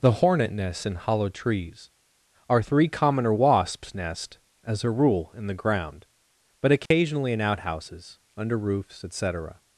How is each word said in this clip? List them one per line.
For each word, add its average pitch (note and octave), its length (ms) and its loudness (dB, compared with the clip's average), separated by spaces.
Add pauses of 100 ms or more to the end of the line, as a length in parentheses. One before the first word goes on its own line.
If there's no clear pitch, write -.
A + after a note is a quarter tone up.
The B2+ 120 6
hornet E3+ 380 2
nests F#2+ 360 -6
in G2 80 -4
hollow G#2+ 340 0
trees, G2 600 -6 (580)
our A#2+ 140 4
three D3 260 4
commoner C3+ 480 2
wasps A2+ 580 2
nest, E2+ 460 -8 (240)
as A2 220 -4
a A#2 60 0
rule, A2 440 2
in G#2+ 120 -10
the F#2+ 140 -6
ground, F#2 460 -4 (540)
but C#3 100 2
occasionally D3 640 0
in A2 80 -2
outhouses, E2+ 760 -6 (180)
under A2+ 200 -2
roofs, G2+ 460 -4
et F#2 100 -12
cetera. F2 460 -6 (180)